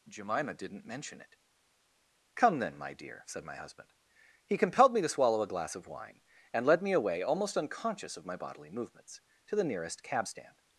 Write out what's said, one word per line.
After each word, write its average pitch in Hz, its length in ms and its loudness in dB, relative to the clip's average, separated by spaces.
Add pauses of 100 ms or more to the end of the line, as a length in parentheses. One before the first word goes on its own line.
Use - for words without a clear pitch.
Jemima 107 460 -4
didn't 98 320 -12
mention 123 360 -12
it." - 180 -20 (1000)
"Come 208 240 6
then, 78 180 -4
my 71 160 -10
dear," - 340 -16
said - 160 -10
my 73 140 -14
husband. - 360 -16 (540)
He 202 100 0
compelled 233 360 8
me 226 80 2
to 156 80 2
swallow 113 340 4
a 101 40 0
glass 87 280 -4
of 92 120 -12
wine, 107 340 -14 (320)
and 120 120 0
led 170 160 6
me 196 120 0
away, 98 280 2
almost 180 360 0
unconscious - 600 -6
of 87 80 -16
my 90 120 -6
bodily 73 340 -12
movements, - 500 -10 (260)
to 208 100 -2
the 202 80 2
nearest 87 380 -4
cab 120 260 -2
stand. - 340 -16 (180)